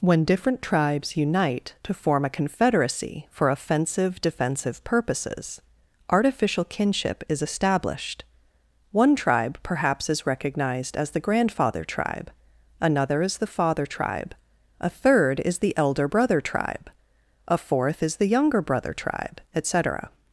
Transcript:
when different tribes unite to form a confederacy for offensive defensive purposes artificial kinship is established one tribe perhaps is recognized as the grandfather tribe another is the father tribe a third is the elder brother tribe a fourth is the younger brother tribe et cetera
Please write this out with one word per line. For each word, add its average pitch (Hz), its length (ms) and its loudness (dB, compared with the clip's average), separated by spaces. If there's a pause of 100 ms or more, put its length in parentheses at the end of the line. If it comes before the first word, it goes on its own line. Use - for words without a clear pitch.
when 170 240 4
different 190 380 0
tribes 147 520 0
unite 151 680 0
to 208 100 -6
form 143 320 2
a 139 40 -2
confederacy 151 1000 0
for 139 220 2
offensive 165 680 -2
defensive 135 640 -4
purposes - 800 -4 (480)
artificial 208 560 2
kinship - 640 -2
is 151 140 -2
established - 800 -2 (680)
one 262 240 6
tribe 120 460 0
perhaps 143 480 -2
is 156 160 -2
recognized 135 720 -2
as 151 140 -2
the 165 80 -2
grandfather 202 640 0
tribe - 480 -6 (500)
another 143 400 2
is 190 160 -2
the - 80 -2
father 165 400 0
tribe - 480 -6 (460)
a 175 100 -2
third 170 500 4
is 175 200 -2
the - 180 0
elder 143 300 2
brother 208 340 2
tribe - 500 -4 (560)
a 170 120 2
fourth 135 440 0
is 160 140 -2
the 202 120 2
younger 254 340 2
brother 135 320 -2
tribe - 480 -8 (120)
et 120 140 -2
cetera - 440 -2 (220)